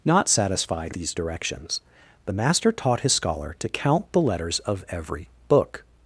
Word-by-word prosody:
Not - - +4
satisfied 90 -4 +2
these 85 -4 -5
directions, 85 -1 -4 0.4
the 105 - -5
master 170 - +3
taught 125 - 0
his 135 -2 +4
scholar - - -1
to - - -4
count 160 +8 0
the 180 - +5
letters 85 - 0
of 100 -3 -5
every 85 -5 -8 0.2
Book. - - +3
100 Hz, 160 wpm, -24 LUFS, 85-140 Hz, 0.4 s, the